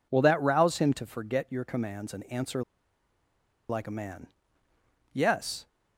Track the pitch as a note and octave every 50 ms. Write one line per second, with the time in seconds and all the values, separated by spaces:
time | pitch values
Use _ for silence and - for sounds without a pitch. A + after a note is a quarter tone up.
0 | _ _ C3+ C3 C3 D3+ E3 - C#3 C#3 C#3 D3+ E3 F3 - - D#3+ C#3+ C3 -
1 | A#2+ - - A#2+ A2 G#2+ B2+ C3 C#3 _ C3 B2 B2 - - B2 A2+ G#2 G2+ G2+
2 | G#2 G#2+ - G2 - - B2 B2 C3 - - C3 A#2+ _ _ _ _ _ _ _
3 | _ _ _ _ _ _ _ _ _ _ _ _ _ - A#2 A2 G#2+ G#2+ G#2 G#2+
4 | G#2 G2 F2+ F2 - - _ _ _ _ _ _ _ _ _ _ _ _ _ _
5 | _ _ _ B2+ D#3 - A2 G#2 - - - - - _ _ _ _ _ _